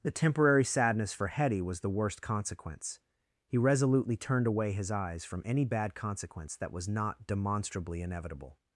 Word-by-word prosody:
The - - -1
temporary 150 -4 +6
sadness 115 -5 +2
for 100 - -2
Hetty 130 -4 +1
was 90 -1 -5
the 100 - -2
worst 105 -2 -2
consequence; 105 -8 -5 0.5
he - - 0
resolutely 130 -2 +4
turned 125 -1 +1
away 110 -1 +1
his 100 -1 -3
eyes 85 -5 -4
from 90 0 -8
any 130 +5 +2
bad 110 -6 -1
consequence 95 -6 -7
that - - -7
was 90 +2 -7
not 105 +1 -3
demonstrably 100 -4 -3
inevitable. 85 -7 -9
105 Hz, 165 wpm, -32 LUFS, 90-120 Hz, 0.5 s, temporary